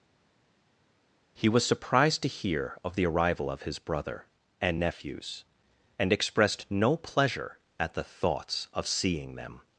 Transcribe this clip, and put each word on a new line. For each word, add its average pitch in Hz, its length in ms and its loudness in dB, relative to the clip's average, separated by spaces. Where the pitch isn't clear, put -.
He 110 140 4
was 120 160 4
surprised 139 560 2
to 147 60 -2
hear 73 540 -4
of 90 120 -6
the 92 100 2
arrival 82 460 2
of 69 120 -8
his - 160 -6
brother - 460 -6
and 87 220 0
nephews, - 640 -6
and 95 140 2
expressed - 580 2
no 107 240 4
pleasure - 640 -2
at 82 180 -2
the 76 100 -4
thoughts - 680 -2
of - 140 -4
seeing 71 480 -2
them. 62 300 -14